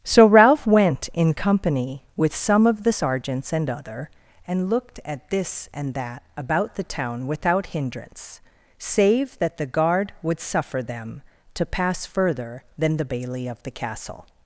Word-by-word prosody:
So 230 -2 +9
Ralph 220 +7 +9
went 205 -10 +4
in 165 -1 +2
company 145 -9 -1 0.2
with 155 -1 +1
some 210 +1 +4
of 225 -3 +2
the 230 0 +3
sergeants 130 - -3
and 160 -4 -1
other, 120 +3 -9 0.4
and 185 +2 -2
looked 245 +2 -3
at 150 -4 -10
this 195 -3 -4
and 140 -2 -6
that 125 0 -8
about 155 - -2
the 195 - -4
town 120 -2 -6
without 175 +5 0
hindrance, 135 -7 -9 0.4
save 225 +7 +1
that 170 -3 -2
the 150 - -4
guard 170 +8 0
would 165 0 -3
suffer 135 -4 -3
them 115 +3 -11 0.3
to 170 - -1
pass 180 0 -3
further 130 - -3 0.2
than 155 0 +1
the 155 - -2
bailey 125 0 -7
of 120 - -11
the - - -9
Castle. - - -10
160 Hz, 160 wpm, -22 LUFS, 130-195 Hz, 0.4 s, So